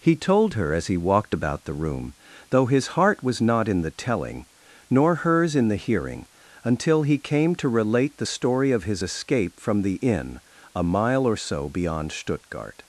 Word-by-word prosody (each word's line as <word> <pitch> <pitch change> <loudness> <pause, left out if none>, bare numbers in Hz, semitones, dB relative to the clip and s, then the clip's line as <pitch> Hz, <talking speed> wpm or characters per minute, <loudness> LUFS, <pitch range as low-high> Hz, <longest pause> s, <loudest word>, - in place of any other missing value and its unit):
He 165 -1 +5
told 195 +6 +3
her 80 -8 -1
as 85 0 -2
he 95 - 0
walked 100 +4 +1
about - - -3
the - - -7
room, 70 -5 -6 0.4
though 130 0 +4
his 135 0 +2
heart 190 +5 +3
was 125 -2 -2
not 115 -1 +3
in 95 -5 +1
the 80 -1 -4
telling, 60 -1 -5 0.4
nor 155 +7 +4
hers 165 -1 +2
in 120 -4 +4
the 105 - +1
hearing, 65 -9 -4 0.3
until 155 +7 +2
he 145 -1 +2
came 155 +4 +1
to 145 - -3
relate 120 +4 +1
the - - -4
story 135 -1 +1
of 115 -7 0
his 105 -3 -4
escape - - -2
from 105 -2 0
the 95 -1 -1
inn 70 - -2 0.3
a 90 - -2
mile 110 +10 +1
or 110 -3 +2
so 70 +1 -5
beyond 80 -1 -4
Stuttgart. - - -9
115 Hz, 190 wpm, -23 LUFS, 90-140 Hz, 0.4 s, He